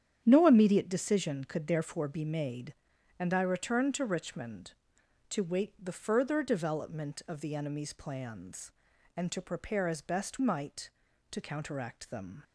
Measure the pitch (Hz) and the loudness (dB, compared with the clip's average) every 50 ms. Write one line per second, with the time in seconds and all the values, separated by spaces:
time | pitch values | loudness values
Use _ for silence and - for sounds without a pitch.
0 | _ _ _ _ _ 226 247 302 349 330 254 214 214 202 202 190 - 180 180 175 | _ _ _ _ _ 8 10 10 10 10 10 10 10 8 6 4 2 2 -4 -4
1 | - - 208 196 - 170 139 135 135 - - 175 151 147 170 160 160 - - 175 | 0 0 0 0 0 -2 -6 -6 -8 -4 -4 -4 0 2 0 0 0 -2 -4 -4
2 | 151 139 139 165 156 156 156 165 147 131 120 123 123 - - _ _ _ _ _ | -4 -4 -4 -4 -4 -2 -2 -2 -2 -4 -6 -8 -12 -14 -16 _ _ _ _ _
3 | _ _ _ - 180 175 185 185 185 185 185 175 - - 233 240 262 285 254 - | _ _ _ -4 -2 0 2 2 2 0 0 -2 -2 -2 0 2 2 0 0 -2
4 | 277 220 180 160 - - - 175 120 117 107 90 - - - _ _ _ _ _ | -2 0 -2 -2 -4 -6 -10 -10 -10 -8 -10 -12 -14 -18 -20 _ _ _ _ _
5 | _ _ _ _ _ _ - - 196 165 180 185 214 208 _ - 180 185 165 - | _ _ _ _ _ _ -4 -4 -2 0 -2 -2 -2 -4 _ -12 -12 -10 -10 -8
6 | - - 214 240 277 254 302 302 277 247 247 170 170 160 156 151 - - 160 156 | -2 2 2 2 2 2 0 -2 0 0 0 0 0 -2 -2 -4 -4 -6 -8 -6
7 | 151 143 147 - - - 170 147 160 151 151 147 147 147 147 147 147 147 - - | -6 -8 -8 -10 -10 -10 -10 -8 -6 -6 -4 -4 -4 -4 -6 -6 -8 -8 -12 -12
8 | - 156 139 131 131 117 110 95 87 95 - - - - _ _ _ _ _ _ | -10 -8 -8 -6 -8 -8 -10 -12 -14 -14 -14 -16 -16 -18 _ _ _ _ _ _
9 | _ _ _ - 180 170 - 190 - - 180 165 - - 220 202 185 170 165 147 | _ _ _ -6 -4 -4 -4 -6 -6 -6 -8 -8 -6 -4 -2 0 0 0 -2 -4
10 | - - 170 190 196 - - - 269 240 180 143 143 - _ - - - _ _ | -4 -4 -4 -4 -4 -6 -4 0 0 0 0 -2 -4 -8 _ -14 -16 -16 _ _
11 | _ _ _ _ _ _ - 208 - - 151 151 147 - 147 139 123 113 - _ | _ _ _ _ _ _ -12 -10 -8 -6 -8 -8 -6 -6 -6 -6 -6 -8 -10 _
12 | - - - 110 98 90 98 143 - _ | -14 -12 -10 -10 -10 -10 -12 -14 -16 _